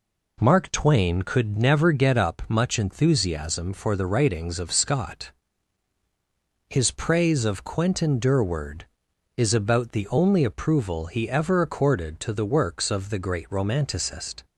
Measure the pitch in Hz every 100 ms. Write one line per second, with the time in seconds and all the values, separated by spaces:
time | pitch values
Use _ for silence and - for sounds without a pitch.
0 | _ _ _ - 110 185 - - 147 139
1 | 90 87 95 127 110 101 123 151 170 143
2 | 135 120 87 - - 110 120 - 98 -
3 | 160 139 92 78 80 - 87 98 110 98
4 | 92 107 147 80 85 85 85 - - 139
5 | 82 - - _ _ _ _ _ _ _
6 | _ _ _ _ _ _ _ 143 117 -
7 | - 165 170 151 110 98 - - 175 180
8 | 160 131 127 139 95 80 73 80 - _
9 | _ _ _ - 113 113 101 117 117 110
10 | 98 131 185 196 123 - - 156 98 82
11 | 82 113 110 131 160 180 160 - 139 120
12 | 80 80 - 107 104 151 92 - - 101
13 | 98 104 92 90 - 98 98 135 139 -
14 | - - - - _